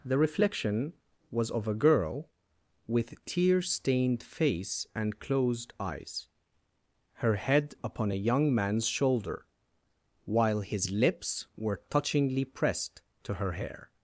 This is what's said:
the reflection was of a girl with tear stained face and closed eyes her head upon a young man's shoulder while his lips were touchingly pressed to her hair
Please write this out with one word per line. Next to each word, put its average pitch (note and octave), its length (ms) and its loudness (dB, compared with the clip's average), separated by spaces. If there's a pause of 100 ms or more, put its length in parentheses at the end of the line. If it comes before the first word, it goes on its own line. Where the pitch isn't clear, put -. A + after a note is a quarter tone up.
the B2+ 140 0
reflection D3+ 760 0 (360)
was A#2 220 0
of G#2+ 160 -2
a G#2+ 80 0
girl A#2 520 2 (600)
with A#2 260 0 (120)
tear F3+ 360 2
stained B2+ 640 0
face - 720 -2
and G#2+ 240 -2
closed B2 600 -2
eyes - 480 -8 (920)
her A2+ 180 2
head D3 480 0
upon A2+ 280 -2
a G2 160 -2
young C#3 280 2
man's G#2+ 340 0
shoulder A#2 560 0 (800)
while G#2+ 380 2
his G2 280 -4
lips A#2+ 640 0
were G#2+ 360 -4
touchingly C#3 560 0
pressed - 560 -4 (220)
to G#2 100 -4
her F2+ 180 -2
hair - 380 -8 (140)